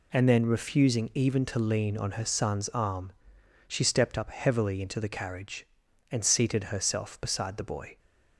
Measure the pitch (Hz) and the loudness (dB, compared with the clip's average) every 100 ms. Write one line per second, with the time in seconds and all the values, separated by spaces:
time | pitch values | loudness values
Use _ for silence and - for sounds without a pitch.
0 | _ 131 127 120 113 113 - 147 139 120 | _ 4 6 6 4 0 2 4 4 4
1 | 110 - 131 135 131 120 110 110 107 107 | -2 0 2 2 0 0 2 2 0 -2
2 | 101 110 113 - 110 101 98 123 104 92 | -4 -4 -4 0 0 0 -2 -2 -2 -4
3 | 92 - - - _ _ _ - 139 - | -8 -16 -20 -20 _ _ _ -2 0 2
4 | 120 - 107 - 143 117 104 95 95 - | 2 -2 -8 -2 0 2 0 -2 -4 -6
5 | 104 - 95 92 98 - - _ _ _ | -6 -6 -8 -10 -12 -14 -16 _ _ _
6 | _ 120 - - 117 110 101 101 - 98 | _ -2 0 2 2 0 -2 -4 -2 -4
7 | 101 - - - 95 110 - 71 - - | -6 -8 -6 -4 -6 -8 -8 -10 -10 -18
8 | _ _ _ | _ _ _